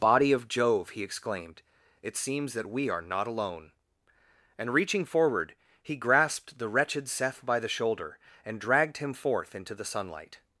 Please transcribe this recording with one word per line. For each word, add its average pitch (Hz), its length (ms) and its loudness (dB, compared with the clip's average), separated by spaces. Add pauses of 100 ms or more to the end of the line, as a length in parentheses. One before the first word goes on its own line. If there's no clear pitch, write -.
"Body 127 320 6
of 120 160 0
Jove!" 117 400 2
he 107 140 -8
exclaimed. 92 580 -8 (400)
"It 107 160 -6
seems 139 360 -4
that 113 160 -6
we 127 200 -2
are 85 140 -2
not 95 240 -2
alone!" 92 440 -4 (880)
And 120 160 -4
reaching 185 320 2
forward, 135 500 2 (260)
he 156 140 -8
grasped 135 640 2
the 117 100 -6
wretched 135 400 0
Seth 131 380 -4
by 120 140 2
the 113 100 -4
shoulder 107 480 -2 (260)
and 110 160 -8
dragged 139 380 4
him 143 160 -6
forth 117 420 -2
into 101 200 -10
the 101 100 -10
sunlight. 87 560 -8 (180)